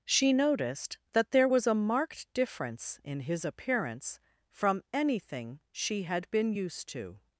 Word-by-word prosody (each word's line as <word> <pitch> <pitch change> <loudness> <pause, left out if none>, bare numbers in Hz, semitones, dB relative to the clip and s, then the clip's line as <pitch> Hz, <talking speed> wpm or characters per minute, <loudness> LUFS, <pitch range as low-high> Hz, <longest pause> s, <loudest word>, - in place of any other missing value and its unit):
She 270 -1 +6
noticed 265 - +1
that 225 -1 +3
there 260 -1 +7
was 255 -2 +4
a 225 - +5
marked 230 +8 0
difference 125 - -3
in 140 -1 -6
his 170 +5 -3
appearance 155 - -3 0.3
from 195 -2 0
anything 160 - -2
she 205 -3 -2
had 175 +1 -3
been 220 0 +2
used 190 -5 -5
to. 100 -7 -9
205 Hz, 145 wpm, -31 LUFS, -, 0.3 s, there